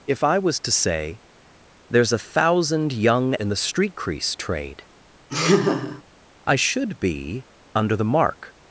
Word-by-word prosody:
if 140 +1 -2
I 150 +6 +4
was 175 -5 0
to 120 - -3
say 80 -5 +1 0.7
there's 120 -1 +4
a 110 -3 -2
thousand 160 -3 +1
young 120 +3 +2
in 105 -1 -3
the 105 - -2
street 185 - 0
crease 85 -7 -3
trade, 70 -1 -7 1.6
I - - +3
should 220 - 0
be 90 - -5 0.3
under 110 0 +1
the 110 - -2
mark." 110 - 0
120 Hz, 140 wpm, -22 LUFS, 100-155 Hz, 1.6 s, I